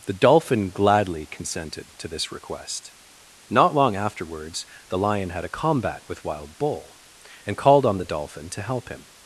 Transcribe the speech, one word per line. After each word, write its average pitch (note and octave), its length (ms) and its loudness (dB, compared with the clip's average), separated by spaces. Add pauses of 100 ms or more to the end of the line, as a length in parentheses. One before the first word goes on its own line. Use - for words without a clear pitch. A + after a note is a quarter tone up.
The G2+ 60 -4
Dolphin A#2+ 580 4
gladly F#2+ 560 2
consented - 720 -12
to - 80 -12
this D#2 240 -8
request. - 640 -12 (560)
Not D3+ 260 6
long C3+ 200 4
afterwards E2 720 -8 (240)
the F#2 80 -2
Lion G2 320 0
had F2 160 -8
a F2+ 40 -10
combat A#2 580 -2
with - 180 -12
wild D2+ 320 -10
bull, A#2 440 -6 (440)
and G2+ 100 -4
called C#3 300 6
on G2 140 2
the F2+ 60 -4
Dolphin D2+ 440 -8
to G2+ 140 -10
help A#2+ 260 -6
him. - 200 -14 (160)